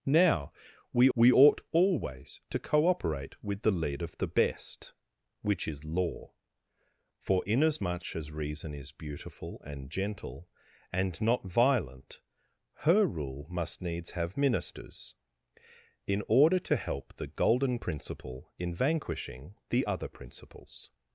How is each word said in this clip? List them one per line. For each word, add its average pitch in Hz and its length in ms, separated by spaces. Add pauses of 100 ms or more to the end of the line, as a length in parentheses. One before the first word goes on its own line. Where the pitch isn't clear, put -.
Now 135 460 (420)
we 123 220
we 120 160
ought 135 300 (100)
always 104 760
to 131 100
cooperate 90 840
with 101 180
the 107 100
lead 76 300
of - 160
the 90 100
best, - 680 (480)
which 104 260
is 73 160
law. 78 500 (840)
For 92 280
inasmuch 104 680
as 76 160
reason 76 420
is 69 180
beautiful 78 720
and 69 260
gentle, 95 580 (440)
and 92 300
not 113 220
violent, 92 760 (560)
her 196 280
rule 71 440
must 87 320
needs 85 300
have 87 260
ministers - 760 (920)
in 98 220
order 156 320
to - 160
help - 400
the 76 120
golden 123 520
principle 71 760
in 87 160
vanquishing 90 840 (140)
the 120 160
other 87 260
principles. - 800 (260)